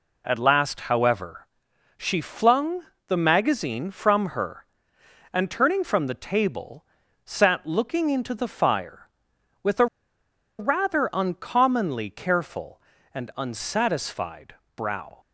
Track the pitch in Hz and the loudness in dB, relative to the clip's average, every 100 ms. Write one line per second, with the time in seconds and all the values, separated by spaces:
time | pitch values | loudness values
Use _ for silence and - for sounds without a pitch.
0 | _ _ - 120 127 143 143 - - 120 | _ _ -4 2 4 4 2 -6 -2 4
1 | 120 110 87 - _ _ _ _ _ _ | 4 2 -4 -14 _ _ _ _ _ _
2 | - 185 - - 226 254 311 359 - _ | -4 -4 -6 2 4 4 0 -4 -8 _
3 | _ 180 160 170 226 269 139 113 180 - | _ 0 4 4 2 -2 -4 -4 -8 0
4 | 214 208 190 127 90 - _ _ _ _ | 2 2 0 -4 -6 -8 _ _ _ _
5 | _ _ _ 180 185 - 269 392 349 190 | _ _ _ -4 -4 0 2 2 0 0
6 | 139 123 - 208 196 110 - 151 _ _ | 0 -6 -2 0 0 -2 -12 -16 _ _
7 | _ _ - - 196 180 156 170 240 339 | _ _ -14 2 2 2 -2 -2 -2 -2
8 | 320 269 247 240 240 - 147 104 87 - | 0 -2 -2 -6 -6 0 2 2 -4 -16
9 | _ _ _ _ _ _ 196 202 240 _ | _ _ _ _ _ _ -4 2 0 _
10 | _ _ _ _ _ - 214 320 381 311 | _ _ _ _ _ -6 -2 0 0 0
11 | 262 185 190 170 - 240 262 247 185 123 | 0 0 -2 -4 -2 2 2 2 -2 -2
12 | 104 - 185 180 156 - 78 - _ _ | -6 -6 0 0 0 -10 -10 -18 _ _
13 | _ 139 123 - 131 110 - 208 233 151 | _ -10 -8 -6 -6 -6 -4 0 0 -2
14 | - - 87 80 - - _ - 107 98 | -6 -6 -8 -8 -20 -20 _ -6 -4 -4
15 | - - _ | -10 -20 _